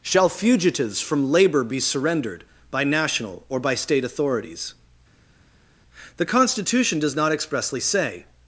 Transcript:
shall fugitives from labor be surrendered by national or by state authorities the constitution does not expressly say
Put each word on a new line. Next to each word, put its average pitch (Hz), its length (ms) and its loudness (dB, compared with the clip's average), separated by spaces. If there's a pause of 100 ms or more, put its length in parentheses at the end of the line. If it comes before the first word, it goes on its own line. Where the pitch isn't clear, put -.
shall 185 280 4
fugitives 165 680 2
from 139 320 -2
labor 160 320 4
be 123 160 -4
surrendered 135 640 -2 (280)
by 135 120 -2
national 143 680 -2
or 131 100 -4
by 131 160 0
state 135 280 0
authorities 123 720 -4 (1400)
the 175 80 0
constitution 226 760 2
does 147 160 0
not 156 160 2
expressly 139 480 -4
say 117 460 -2 (220)